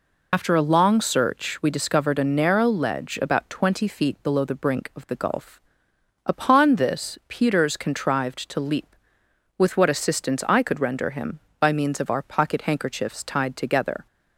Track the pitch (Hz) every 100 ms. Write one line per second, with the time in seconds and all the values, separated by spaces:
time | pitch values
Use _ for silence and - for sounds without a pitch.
0 | _ _ _ 180 - 165 151 165 190 220
1 | - 131 117 - - - 156 143 - 156
2 | 147 143 139 143 160 202 233 202 127 69
3 | - - 143 131 _ - 190 185 208 -
4 | 147 - 147 139 135 131 147 131 - -
5 | - 123 - - - - _ _ _ _
6 | _ _ - - - 269 302 240 127 165
7 | - - _ - 240 190 151 - - 139
8 | - 135 127 - - - 139 151 - _
9 | _ _ _ _ _ - 185 - 175 143
10 | - 160 - 135 - 214 254 147 127 131
11 | - 139 78 156 _ _ 151 151 143 143
12 | 139 127 - - 156 151 - 147 135 -
13 | 107 - - 139 131 131 131 139 - -
14 | - _ _